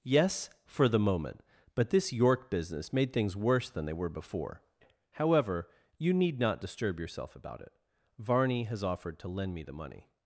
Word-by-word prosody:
"Yes, 150 +9 +3 0.2
for 140 -4 +4
the 115 -2 +3
moment. 95 -7 0 0.3
But 120 -2 +1
this 190 -3 +3
York 125 +2 +4
business 80 - -4
made 130 -1 +2
things 105 -5 0
worse 125 +4 +2
than 80 -11 -6
they 75 - -5
were 85 +1 -3
before. 80 - -8 0.5
However, 150 - +2 0.3
you 175 +3 +2
need 180 -7 +2
not 110 -3 +1
disturb 100 -8 -4
yourself 85 - -9
about - - -13
it. - - -18 0.5
Varney 125 +1 +2
has 110 -2 -6
offered 90 -3 -4
to - - -11
lend 95 +1 -5
me 80 -2 -8
the 70 -1 -14
money." 75 -3 -13
115 Hz, 180 wpm, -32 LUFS, 90-130 Hz, 0.5 s, for